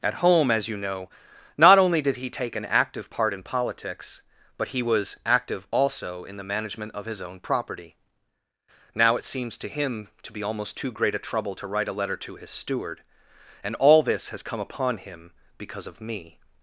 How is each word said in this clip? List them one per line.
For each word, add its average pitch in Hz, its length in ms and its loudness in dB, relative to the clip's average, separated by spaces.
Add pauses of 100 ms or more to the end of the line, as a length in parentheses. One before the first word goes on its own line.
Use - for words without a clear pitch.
At 107 120 0
home, 170 340 6
as 110 180 2
you 110 100 -4
know, 98 320 -4 (480)
not 180 200 10
only 180 240 4
did 135 160 0
he 127 120 -6
take 120 260 -6
an 107 100 -4
active 117 460 0
part 107 240 0
in 95 100 -8
politics, - 800 -6 (340)
but 110 120 -2
he 127 140 -2
was 113 420 2
active 117 460 0
also 95 540 0
in 101 120 -10
the 98 60 -8
management 107 520 -6
of 104 100 -6
his 107 160 -6
own 90 200 -10
property. 92 560 -6 (1000)
Now 117 220 4
it 104 80 -6
seems 123 320 -4
to 104 120 -8
him 123 400 -4 (140)
to - 100 -14
be 104 100 -6
almost 107 340 -4
too 127 140 -4
great 107 240 0
a 101 100 -6
trouble 104 320 -2
to 101 100 -10
write 104 220 -2
a 101 40 -4
letter 98 240 -2
to 90 200 -10
his - 140 -14
steward; 95 520 -6 (600)
and 107 120 -4
all 151 280 8
this 113 260 0
has 104 120 -6
come 113 200 -6
upon 123 380 -4
him 85 340 -16 (240)
because 101 280 -8
of 90 160 -12
me. 104 380 -10 (240)